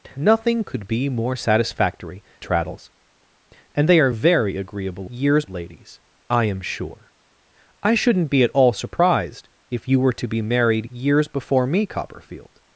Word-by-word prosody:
'Nothing 225 - +2
could 120 - -9
be 120 +6 -1
more 125 0 -2
satisfactory,' 110 -5 -1 0.2
Traddles; - - -4 0.8
'and 145 +2 +2
they 175 -2 +7
are 135 -3 +4
very 115 - +2
agreeable 95 -1 -8
years 145 +4 +1
ladies, 85 -3 -13 0.3
I 120 -2 +2
am 95 -2 -3
sure. - - -8 0.7
I 220 +3 +4
shouldn't 185 - +2
be 135 -3 +4
at 120 - +2
all 130 -3 +5
surprised - - -1 0.2
if 120 +1 -7
you 135 0 +3
were 130 -1 +2
to 120 - -6
be 115 0 -3
married 115 0 +1
years 145 +4 +1
before 135 -2 -1
me, 195 +9 +1
Copperfield. - - -12
125 Hz, 150 wpm, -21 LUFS, 110-145 Hz, 0.8 s, they